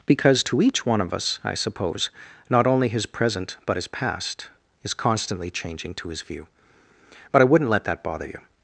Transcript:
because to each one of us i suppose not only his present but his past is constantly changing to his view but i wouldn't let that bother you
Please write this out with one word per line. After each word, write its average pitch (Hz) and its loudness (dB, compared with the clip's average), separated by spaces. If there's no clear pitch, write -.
because 135 6
to 127 2
each 247 2
one 113 2
of 90 -2
us - -4
i 101 -4
suppose 98 -4
not 120 6
only 131 4
his 110 -2
present 101 -4
but 95 0
his 90 -8
past - -8
is - -6
constantly 98 -2
changing 87 -8
to - -10
his 80 -8
view 78 -12
but 135 6
i 127 8
wouldn't 143 4
let 104 2
that 87 -4
bother 76 -6
you - -14